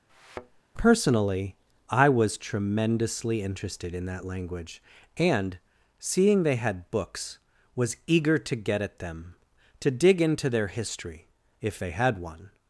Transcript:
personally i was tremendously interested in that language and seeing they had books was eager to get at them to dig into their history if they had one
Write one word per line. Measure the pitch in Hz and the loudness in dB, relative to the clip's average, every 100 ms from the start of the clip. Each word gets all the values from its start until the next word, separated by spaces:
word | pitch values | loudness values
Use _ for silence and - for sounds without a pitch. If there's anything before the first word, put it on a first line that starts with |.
| _ _ - - - _ _ - | _ _ -16 -16 -16 _ _ 2
personally | 226 233 - 113 101 95 98 - _ _ - | 4 6 4 2 2 -2 -6 -10 _ _ -2
i | 113 143 | 4 6
was | 123 107 - | 6 2 0
tremendously | - 107 101 104 110 113 113 - 117 113 | -6 -4 0 0 2 0 -2 -4 -4 -2
interested | 98 92 98 - 90 | -4 -6 -8 -8 -8
in | 90 90 | -8 -8
that | 92 | -8
language | 92 92 87 87 82 - _ - _ - | -8 -8 -6 -8 -10 -18 _ -20 _ -2
and | 175 120 95 90 _ _ _ _ | 0 2 -2 -8 _ _ _ _
seeing | - - 202 202 | -4 2 4 4
they | 156 123 | 2 0
had | 117 92 87 | -2 -4 -4
books | 110 85 - - - _ _ _ - | -4 -4 -10 -14 -16 _ _ _ -4
was | 120 - - | -4 -4 2
eager | 165 151 156 | 2 4 0
to | - 120 | 0 -4
get | 101 104 | -2 -2
at | 101 _ | -4 _
them | 87 82 87 - _ _ _ _ | -12 -10 -14 -20 _ _ _ _
to | 147 | -2
dig | 123 175 185 | 4 4 6
into | 160 151 143 | 2 2 0
their | 117 101 | 0 -2
history | - 104 - 87 80 _ _ _ _ | -4 -8 -10 -12 -14 _ _ _ _
if | 107 - | -8 -6
they | 92 | -8
had | 87 127 98 | 0 0 0
one | 85 80 95 _ | -10 -12 -20 _